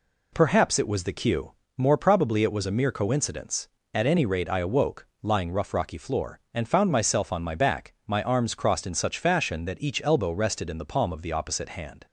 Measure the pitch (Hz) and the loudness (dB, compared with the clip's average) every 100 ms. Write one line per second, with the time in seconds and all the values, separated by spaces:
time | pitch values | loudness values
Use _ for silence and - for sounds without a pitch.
0 | _ _ _ - 151 175 165 - - 104 | _ _ _ 2 4 6 4 0 0 -2
1 | 92 - 123 80 - _ _ - 131 147 | -2 -2 0 0 -2 _ _ -2 2 4
2 | - 202 135 107 107 104 95 107 135 - | 6 4 4 2 2 0 -2 0 0 0
3 | 104 143 - 73 - - - _ _ 107 | 0 0 -2 -8 -8 -8 -8 _ _ -2
4 | 117 175 117 92 85 92 90 131 78 - | 2 2 2 0 0 -2 0 2 0 -2
5 | - _ 104 104 87 95 95 95 80 80 | -20 _ -2 0 0 -4 -2 -2 -2 -8
6 | - 123 71 - _ 117 117 175 208 131 | -4 -4 -4 -10 _ -6 0 2 4 2
7 | 104 113 98 87 85 82 135 71 - _ | 2 0 -2 -4 -4 0 0 0 -8 _
8 | - 101 120 127 117 - 113 92 98 85 | -4 -4 0 0 0 0 0 0 -2 -4
9 | 101 - 170 180 - 80 85 90 147 - | -4 -2 0 0 -2 -4 -6 -4 -4 -4
10 | 139 156 90 85 107 - 82 80 76 139 | 0 2 2 0 -2 -2 -6 -6 -4 0
11 | 101 78 82 78 - - 71 - 73 57 | 0 -2 -4 -4 -4 -6 -6 -10 -12 -14
12 | - | -20